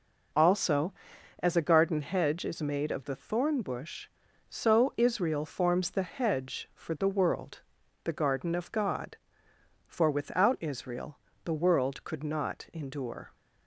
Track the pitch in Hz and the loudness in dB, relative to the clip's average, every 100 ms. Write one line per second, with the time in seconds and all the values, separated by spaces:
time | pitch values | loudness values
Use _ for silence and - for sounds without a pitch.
0 | _ _ _ 147 165 202 - 143 170 - | _ _ _ 4 4 4 0 0 0 -6
1 | - - - - 175 170 151 160 160 156 | -20 -20 -20 -4 0 0 4 4 6 0
2 | 143 190 151 170 175 170 147 143 147 - | -2 0 0 0 -4 -4 -4 -2 -2 -4
3 | 135 135 - 220 294 294 - 123 156 - | -6 -8 -4 -2 0 -2 -2 -6 -6 -12
4 | - _ _ _ _ - 226 220 262 - | -16 _ _ _ _ -2 4 4 4 4
5 | 240 233 170 151 156 - 175 180 180 - | 2 2 -2 -2 -4 0 2 2 0 -4
6 | 185 - 240 135 131 - - _ - 156 | -4 -2 0 0 -4 -12 -12 _ -8 -2
7 | 196 196 180 127 - - _ _ _ _ | 0 2 2 0 -6 -18 _ _ _ _
8 | - 147 147 135 170 175 - 214 202 139 | -6 0 0 0 -2 -4 -4 -2 -2 -2
9 | - - _ _ _ _ _ _ _ - | -8 -16 _ _ _ _ _ _ _ 0
10 | 156 143 - - 208 254 160 131 131 123 | 2 2 -4 2 2 2 -4 -6 -6 -8
11 | 131 - _ _ - 156 175 156 131 131 | -8 -12 _ _ -6 0 2 4 2 -4
12 | - 143 151 156 117 - - 160 139 147 | -8 -6 -4 -4 -4 -6 -10 -10 -8 -6
13 | 123 117 - _ _ _ | -6 -8 -14 _ _ _